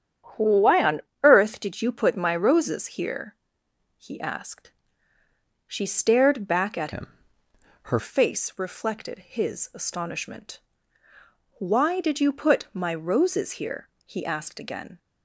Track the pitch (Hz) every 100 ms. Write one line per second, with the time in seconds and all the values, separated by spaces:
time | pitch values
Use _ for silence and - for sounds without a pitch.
0 | _ _ - - 214 202 220 349 170 151
1 | _ _ 294 226 214 - 202 - 226 247
2 | 196 196 175 170 208 339 294 156 - -
3 | 175 - 208 _ _ _ _ _ _ _
4 | - - 151 - - - - _ _ _
5 | _ _ _ _ _ _ _ - 196 -
6 | - 240 269 277 196 175 202 - 151 95
7 | - _ _ _ _ _ _ _ - 117
8 | - - 202 - - - 185 - 226 220
9 | - - - 233 170 175 - 175 - 180
10 | 170 156 - - - - _ _ _ _
11 | _ - _ _ _ _ 180 220 311 370
12 | 320 285 285 277 311 269 - 185 175 165
13 | 160 220 359 - - - 147 - - _
14 | _ 185 - 156 - - 143 92 85 175
15 | _ _